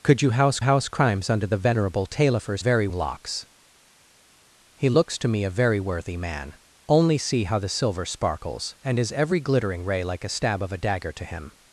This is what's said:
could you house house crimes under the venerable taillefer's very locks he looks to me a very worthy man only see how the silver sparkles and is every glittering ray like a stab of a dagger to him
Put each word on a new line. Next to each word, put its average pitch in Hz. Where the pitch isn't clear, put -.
could 143
you 135
house 135
house 135
crimes 107
under 107
the 101
venerable 101
taillefer's 113
very 117
locks -
he 135
looks 151
to 127
me 107
a 98
very 107
worthy 90
man 78
only 160
see 120
how 101
the 98
silver 92
sparkles 78
and 127
is 117
every 156
glittering 113
ray 95
like 90
a 101
stab 104
of 95
a 95
dagger 90
to -
him 78